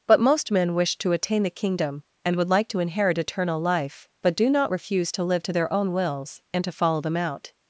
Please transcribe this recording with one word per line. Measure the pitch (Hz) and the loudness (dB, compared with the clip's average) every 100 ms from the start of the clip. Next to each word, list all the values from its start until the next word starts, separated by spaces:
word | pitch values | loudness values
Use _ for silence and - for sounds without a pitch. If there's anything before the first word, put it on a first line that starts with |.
| - | 6
But | 220 | 6
most | 247 302 - | 6 2 2
men | 196 175 | 2 2
wish | 175 175 - | 0 0 -2
to | 185 | -2
attain | 170 - 214 | -2 0 0
the | 190 | 0
kingdom, | - 196 180 151 143 _ _ | -2 -4 -2 -2 -4 _ _
and | 175 | -2
would | 175 175 | 0 2
like | 190 220 | 2 2
to | 190 | -2
inherit | 170 175 202 165 | -2 0 0 0
eternal | 156 - 180 160 | -4 -4 -2 0
life, | 175 175 139 - - _ | 0 0 -2 -10 -20 _
but | 180 | -2
do | 170 240 | 2 2
not | 277 277 | 2 0
refuse | 180 - 190 170 | -4 -2 -2 -2
to | - | -4
live | 175 180 | 0 -2
to | 180 | 0
their | 175 170 | -2 0
own | 196 196 | 0 0
wills | 180 180 139 135 - _ | 0 -2 -4 -8 -16 _
and | 180 | -4
to | 170 | -4
follow | - 165 156 | 0 0 0
them | 156 165 | -2 -2
out. | 175 139 - _ | -2 -6 -12 _